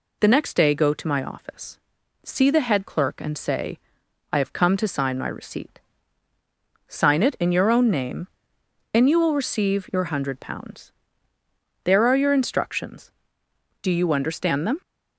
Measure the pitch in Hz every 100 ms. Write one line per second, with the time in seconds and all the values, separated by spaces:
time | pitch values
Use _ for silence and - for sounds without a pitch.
0 | _ _ 208 262 - - 151 143 147 151
1 | 160 143 135 - - - - - _ _
2 | _ _ - - 269 302 233 202 196 -
3 | 135 - 156 151 - 135 - - _ _
4 | _ _ _ - 135 - 180 190 214 -
5 | 135 131 127 113 - - - - _ _
6 | _ _ _ _ _ _ _ _ _ -
7 | 156 151 240 - 175 175 202 240 240 156
8 | 127 143 175 _ _ _ _ _ _ 233
9 | 254 330 330 294 - - 196 196 - 185
10 | 175 147 139 131 - - - - - _
11 | _ _ _ _ _ _ _ _ - 196
12 | 233 269 285 277 247 - - - - -
13 | - _ _ _ _ _ _ _ 185 170
14 | 175 143 139 - 175 143 175 320 _ _
15 | _